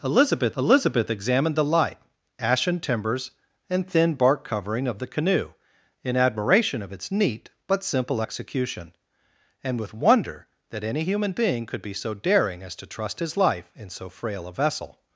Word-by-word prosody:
Elizabeth 275 +4 +3
elizabeth 125 - +4
examined 125 +9 +1
the 155 - +4
light 160 +2 +2 0.4
ashen 170 +8 +1
timbers 125 -1 -2 0.4
and 185 0 -1
thin 165 -2 +3
bark 135 +1 +3
covering 110 +4 -3
of 120 -5 -3
the 130 - -5
canoe, 160 +9 0 0.5
in 125 0 -2
admiration 125 - +3
of 100 -1 -11
its 95 - -8
neat 195 - 0 0.2
but 195 0 +1
simple 130 -10 -1
execution, 110 - -5 0.7
and 130 -3 -2
with 110 -1 -7
wonder 110 - +3 0.2
that 105 0 -7
any 145 +9 -2
human 200 +2 0
being 180 - 0
could - - -7
be 100 -2 -8
so 110 +2 -4
daring 95 -2 +2
as 90 -2 -9
to - - -13
trust 110 -2 -7
his 165 0 -4
life 90 - +2
in 105 - -14
so 95 +1 -10
frail 100 -1 -7
a - - -11
vessel. 150 +10 -2
125 Hz, 170 wpm, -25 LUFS, 105-165 Hz, 0.7 s, elizabeth